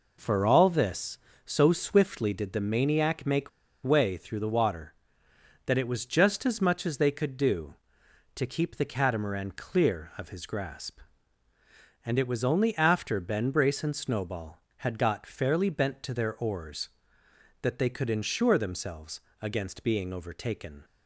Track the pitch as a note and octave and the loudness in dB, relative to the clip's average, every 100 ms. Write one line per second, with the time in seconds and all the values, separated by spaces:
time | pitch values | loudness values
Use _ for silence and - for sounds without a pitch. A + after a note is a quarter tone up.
0 | _ _ - G2+ G#2 C#3 F#3 E3 G#2 - | _ _ -2 2 6 6 6 4 0 -2
1 | - - _ - - - D3+ E3+ - G3+ | -10 -14 _ -20 -6 4 4 4 4 4
2 | G3 - G#2+ G2+ G2+ G#2 G2+ A2+ C#3 D3+ | 4 0 -2 -2 -2 -2 0 2 2 2
3 | D3+ D#3+ C3+ C#3 C#3 _ _ _ C3 D3+ | 0 -2 0 0 -2 _ _ _ 2 4
4 | G#2+ F2+ - G#2+ G#2+ A2+ A2 E2 D#2 _ | 4 -2 -6 -4 0 2 2 0 -12 _
5 | _ _ _ _ _ _ - C3 A#2+ A#2+ | _ _ _ _ _ _ -2 0 0 -4
6 | - - G3+ - C4 A3 F#3 F3 F3 C#3+ | -2 4 4 4 -4 2 0 2 -4 2
7 | D3 C#3+ D3 C3 C#3 F2+ D2+ - _ _ | 0 2 -6 2 2 2 -4 -16 _ _
8 | _ _ _ - B2+ - E3 - C#3 C3+ | _ _ _ -8 -6 -2 -4 -2 -4 0
9 | C3+ A2 G#2 G2+ G2 - - F#3 D3 E2+ | 0 0 -2 -2 -4 -10 -2 2 2 2
10 | E2 - F2+ F2 - G#2+ F2+ D2 - - | -8 -12 -10 -12 -6 -6 -6 -10 -16 -18
11 | - _ _ _ _ _ _ - - _ | -20 _ _ _ _ _ _ -20 -20 _
12 | A#2 A#2+ B2 A#2+ B2+ E3+ A3+ G#3+ D#3+ F3 | -4 -2 0 0 0 2 0 2 2 2
13 | - G#2 F2+ G#2+ B2 C#3+ C#3 C#3 D3+ C#3+ | 0 -4 -2 -2 0 2 2 0 -4 -4
14 | - A2 F2 F2 D#2+ - _ _ C3 A2 | -4 -4 -4 -8 -12 -18 _ _ -6 0
15 | A#2 G#2 - - C3 E3 G3 D3 C#3 C3+ | 0 0 -10 -4 0 2 0 0 -2 -2
16 | - A#2+ A2 - A2+ F#2+ D#2 D2 - _ | -8 -2 -2 -2 -4 -4 -8 -12 -12 _
17 | _ _ _ _ _ _ B2+ B2 B2+ B2+ | _ _ _ _ _ _ -4 0 -2 0
18 | B2 A2 G#2 - A#3+ F3 G2 F2+ F#2+ D#2 | -2 0 -2 0 4 4 2 -4 -8 -10
19 | D#2 - _ _ G#2+ G#2+ F#2+ - A#2+ A2 | -14 -16 _ _ -4 -4 -4 -4 -2 0
20 | F#2 F#2 F2 E2 B2 G#2+ E2 D2 D2+ _ | -2 -6 -8 -8 -6 -6 -10 -14 -20 _